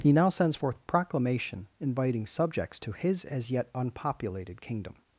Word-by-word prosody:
He 145 - +8
now 165 +6 +8
sends 175 -4 +4
forth 135 -4 -3
proclamation 125 - +1
inviting 130 -5 0
subjects 165 +7 +1
to 110 - -6
his 180 - 0
as 125 -4 -3
yet 125 -1 0
unpopulated 115 -8 -4
kingdom. 105 -6 -7
130 Hz, 150 wpm, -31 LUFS, 115-160 Hz, -, He